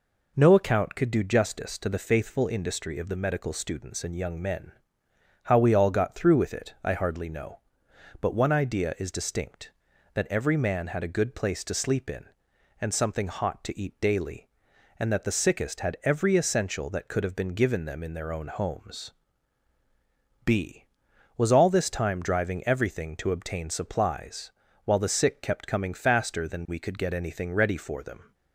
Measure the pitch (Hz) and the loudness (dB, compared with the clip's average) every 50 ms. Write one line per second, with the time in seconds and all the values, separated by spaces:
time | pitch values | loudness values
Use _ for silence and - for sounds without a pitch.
0 | _ _ _ _ _ _ _ 135 139 165 190 190 - - 120 107 98 - - - | _ _ _ _ _ _ _ 6 8 10 10 8 6 4 2 2 2 -2 -2 -4
1 | 135 120 113 113 98 95 117 117 104 - - - - - - - - 98 98 - | -2 0 2 0 2 4 4 4 4 2 -2 -10 -10 -10 -10 -6 -4 -2 -2 -2
2 | - - 113 113 107 - - 135 127 - 117 104 87 87 - - - 92 73 71 | 2 2 2 2 2 -2 -2 0 0 0 0 -2 -4 -4 -6 -6 -8 -8 -6 -6
3 | 85 92 95 90 98 95 90 87 - 82 78 - - - 85 - - 64 - - | -6 -6 -4 -4 -2 -2 -2 -2 -4 -6 -6 -6 -6 -6 -6 -6 -8 -12 -10 -8
4 | - 87 85 87 90 87 85 82 87 98 87 - - 76 _ _ _ _ _ _ | -8 -6 -6 -4 -4 -4 -4 -4 -4 -4 -4 -4 -8 -16 _ _ _ _ _ _
5 | _ _ _ _ _ _ _ _ _ - 123 120 117 120 110 98 98 98 92 98 | _ _ _ _ _ _ _ _ _ 6 6 8 8 8 8 8 6 6 4 2
6 | 90 - - - - 175 165 127 87 - - - - - - _ - 92 95 - | 0 0 -2 2 6 6 6 6 4 0 -2 -10 -10 -14 -16 _ -4 -4 -2 0
7 | 92 87 82 85 85 82 78 73 - - - _ _ _ _ _ _ _ _ - | -2 -2 -2 -4 -8 -8 -8 -10 -10 -12 -14 _ _ _ _ _ _ _ _ -20
8 | - - - - - 98 - 107 127 147 151 151 147 123 110 98 87 82 - - | -20 -20 -12 -4 -2 -2 2 2 2 4 4 2 0 0 0 -2 -2 -2 -2 -4
9 | 95 90 - 90 - - - 104 78 - - _ - - _ _ _ _ _ _ | -6 -6 -6 -6 -8 -4 -4 -4 -6 -6 -12 _ -20 -20 _ _ _ _ _ _
10 | _ _ _ 107 98 - 98 110 127 151 156 151 127 104 95 90 87 87 - 90 | _ _ _ -6 -4 -2 -2 0 2 2 2 2 2 0 0 -2 -4 -4 -6 -6
11 | 90 85 87 107 110 127 - - - 101 87 - - - 95 - - 135 135 131 | -6 -4 0 0 -2 -2 -2 -4 -2 -2 -2 -4 -6 -6 -4 -4 0 0 -2 -2
12 | _ - 71 60 - - _ _ _ _ _ _ _ _ _ _ 120 110 - - | _ -8 -12 -12 -14 -20 _ _ _ _ _ _ _ _ _ _ -6 -4 0 0
13 | 120 107 - - 101 90 - - 110 98 - - - - - - 98 90 _ _ | 0 0 0 -4 -4 -4 -4 -2 -2 -4 -4 -4 -10 -10 -6 -6 -8 -8 _ _
14 | - 104 104 95 82 71 - - _ _ _ _ _ _ _ _ _ _ _ _ | 2 2 2 2 -2 -4 -8 -14 _ _ _ _ _ _ _ _ _ _ _ _
15 | 113 113 107 95 - 101 - - - 190 185 - 85 69 - - - 90 87 - | -2 0 0 0 0 -2 -2 2 2 2 2 2 -4 -6 -6 -4 -4 -4 -4 0
16 | - 135 147 151 - 196 190 180 156 - - 120 101 95 - - 71 71 95 87 | 0 0 0 2 2 2 2 2 2 2 0 0 0 0 -4 -6 -6 -4 -4 -6
17 | - _ - 107 98 92 92 - 95 92 87 104 123 127 120 92 80 76 69 78 | -6 _ -4 -2 -2 -2 -2 -4 -4 -4 2 2 2 2 2 -2 -4 -6 -8 -8
18 | 82 80 80 82 78 80 80 80 78 76 - - 104 87 73 - - - - - | -8 -8 -8 -8 -6 -6 -6 -6 -8 -8 -6 -4 -4 -4 -4 -8 -14 -16 -14 -14
19 | - - _ _ _ _ _ _ _ _ _ _ _ _ _ _ _ _ _ _ | -14 -16 _ _ _ _ _ _ _ _ _ _ _ _ _ _ _ _ _ _
20 | _ _ _ _ _ _ _ _ _ - 117 104 78 - - - _ _ _ _ | _ _ _ _ _ _ _ _ _ 2 2 2 2 -4 -10 -20 _ _ _ _
21 | _ _ _ _ _ _ _ - 120 110 127 131 165 185 185 185 - - - - | _ _ _ _ _ _ _ 0 4 6 8 8 8 8 6 2 0 0 -2 0
22 | 117 104 95 92 87 - 90 90 90 87 92 90 - - 131 131 123 95 - - | 0 0 0 -2 0 0 0 0 0 -2 -4 -4 0 0 0 2 0 -2 -2 -6
23 | 80 78 78 - - 98 90 87 - - - 87 82 82 - - 90 - - 113 | -8 -8 -10 -4 -2 -2 -2 -2 -4 -8 -8 -6 -6 -6 -6 -8 -8 -4 0 0
24 | 107 90 76 - - - - - - - _ _ _ _ _ _ _ - 104 98 | 0 0 0 -6 -12 -14 -14 -14 -16 -16 _ _ _ _ _ _ _ 0 0 2
25 | 101 95 - - - 135 - _ - - 101 - - - - 98 95 90 90 - | 2 0 0 2 2 0 0 _ -4 -4 -4 -4 -4 -4 -2 -2 -2 -4 -6 0
26 | - 131 120 117 - - - 87 82 80 - 85 85 87 87 82 - 104 95 - | 2 2 2 2 0 -2 -6 -6 -6 -4 -6 -8 -6 -6 -8 -6 -6 -8 -6 -4
27 | 95 90 87 87 87 82 - - 92 87 87 104 107 104 95 80 - - 76 65 | -4 -2 -2 -2 -4 -6 -6 -6 -6 -2 2 2 2 2 0 -4 -6 -8 -8 -8
28 | - - 60 - - _ _ _ _ _ | -8 -12 -16 -16 -20 _ _ _ _ _